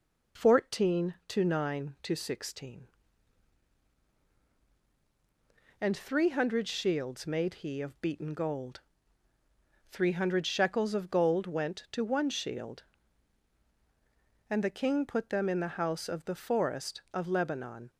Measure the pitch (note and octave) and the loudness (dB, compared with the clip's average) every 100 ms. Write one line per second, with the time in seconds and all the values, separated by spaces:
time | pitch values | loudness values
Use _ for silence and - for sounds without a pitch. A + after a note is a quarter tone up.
0 | _ _ _ - A3+ B3 - - F#3+ F3 | _ _ _ 2 6 6 4 0 2 4
1 | F3 F3 - - F3+ D#3+ D3 C#3+ C#3+ C#3 | 0 -4 -4 2 2 2 0 -2 -6 -10
2 | - D#3+ - B2+ - - C3+ A#2+ B2+ _ | -4 -4 -4 -6 -8 -12 -14 -16 -20 _
3 | _ _ _ _ _ _ _ _ _ _ | _ _ _ _ _ _ _ _ _ _
4 | _ _ _ _ _ _ _ _ _ _ | _ _ _ _ _ _ _ _ _ _
5 | _ _ _ _ _ _ _ _ G#3 G#3 | _ _ _ _ _ _ _ _ -2 -2
6 | - C#4 E4+ C#4 B3 A3+ G#3 - G3 D#3 | 0 2 4 4 2 2 -2 -2 0 0
7 | C3 B2+ D#3+ D#3 F3+ - D#3 C#3 C#3+ - | -2 -6 -4 0 -2 -2 -6 -4 -6 -4
8 | E3 - D#3 D3+ D#3+ C#3+ B2+ - _ _ | -4 -4 -6 -4 -2 -4 -8 -14 _ _
9 | _ _ _ _ _ _ _ _ _ - | _ _ _ _ _ _ _ _ _ 0
10 | F3+ F3 F#3 F#3 E3 - F#3+ A3+ G#3+ G#3 | 0 2 2 2 0 2 2 2 0 -2
11 | F3+ F3+ E3+ E3+ F#3 E3 D#3 - - - | 2 4 6 4 0 -2 -2 -6 -8 -6
12 | A3 C4+ D4 - - B2 A2+ A#2+ _ _ | -2 0 0 -2 -6 -6 -8 -12 _ _
13 | _ _ _ _ _ _ _ _ _ _ | _ _ _ _ _ _ _ _ _ _
14 | _ _ _ _ _ G#3+ G3+ - C4 C#4+ | _ _ _ _ _ 0 0 0 0 0
15 | C#4 A3+ - G3+ G3 F3+ E3+ - E3 D#3+ | 0 -2 -2 0 2 0 -2 -2 -2 -2
16 | - E3+ - F3 - A#3 D3+ B2+ - - | -4 -6 -6 -8 0 2 2 0 -8 -12
17 | _ F#3 F3 F#3 E3 C#3 B2 A#2 A#2+ | _ -6 0 0 0 -2 -8 -12 -14